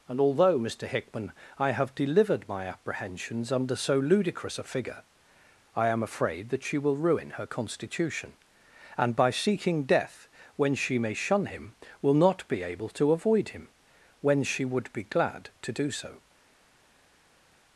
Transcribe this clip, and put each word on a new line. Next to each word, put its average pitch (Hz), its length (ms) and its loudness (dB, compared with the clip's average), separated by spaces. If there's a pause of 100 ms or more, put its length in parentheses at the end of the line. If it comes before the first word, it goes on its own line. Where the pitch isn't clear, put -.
And 127 120 -4
although, 143 380 6
Mister 113 300 -4
Hickman, 110 440 -4 (260)
I 139 140 0
have 135 240 -2
delivered 151 520 2
my 95 180 -6
apprehensions 104 840 -6
under 127 240 0
so 139 240 0
ludicrous 156 580 0
a - 60 -10
figure, - 400 -6 (720)
I 113 120 2
am 113 160 2
afraid 104 460 -4
that 131 140 -2
she - 140 -4
will 143 200 0
ruin 151 340 0
her 107 140 -8
constitution: - 880 -6 (640)
and, 120 180 2
by 127 140 6
seeking 170 560 0
Death - 420 0 (280)
when 143 180 2
she 127 240 0
may 113 160 0
shun 196 320 0
him, 101 300 -12 (260)
will 139 140 4
not 185 320 4
be 101 160 -2
able 90 260 -6
to 147 220 2
avoid 202 380 2
him - 200 -14 (520)
when 143 200 4
she - 240 -2
would 127 260 -4
be 110 120 -8
glad - 480 -2 (100)
to - 100 -8
do 143 200 -2
so. - 320 -12 (1500)